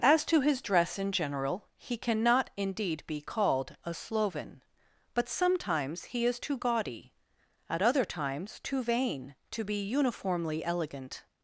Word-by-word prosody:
As 300 +4 +8
to 320 -3 +5
his 275 -2 +2
dress 175 -2 +3
in 195 0 -1
general, 145 0 -1
he 245 - -4
cannot 235 +2 +3
indeed 195 -4 -2
be 150 -1 -4
called 145 - 0
a 170 - -3
sloven, 215 +2 -3 0.5
but 240 0 +1
sometimes 175 - +1
he 240 -1 -1
is 240 0 +2
too 285 +1 -2
gaudy, 230 - -2 0.5
at 165 +2 -1
other 245 +2 +5
times 150 +4 -4
too 270 -1 -2
vain, 235 - -1
to 220 -2 -4
be 205 -1 -1
uniformly 190 - 0
elegant. 150 -6 -4
200 Hz, 145 wpm, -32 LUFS, 165-240 Hz, 0.5 s, As